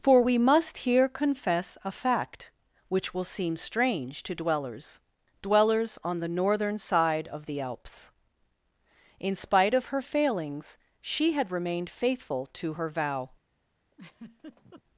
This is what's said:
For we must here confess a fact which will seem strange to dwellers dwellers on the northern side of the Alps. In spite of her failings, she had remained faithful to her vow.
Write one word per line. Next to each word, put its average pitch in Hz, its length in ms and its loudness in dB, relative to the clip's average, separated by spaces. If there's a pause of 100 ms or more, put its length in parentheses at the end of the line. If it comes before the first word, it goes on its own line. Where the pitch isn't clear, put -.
For 254 220 8
we 247 160 2
must 277 400 4 (100)
here 254 220 4
confess 262 720 -2
a 196 80 -4
fact - 600 -2 (360)
which 185 260 0
will 180 120 -4
seem 165 320 -4
strange 190 680 -2
to 185 100 -6
dwellers 147 640 -4 (440)
dwellers 220 600 2
on 175 180 -2
the 170 80 -4
northern 208 500 0
side 160 500 2
of 151 160 -10
the 143 160 -6
Alps. - 500 -10 (1080)
In 196 160 -2
spite 196 400 4
of 254 120 0
her 277 140 -2
failings, 185 760 -2 (220)
she - 320 -2
had 254 180 -2
remained 175 400 -2
faithful 190 600 -2
to 160 220 -6
her 160 180 -4
vow. 143 400 -4 (1700)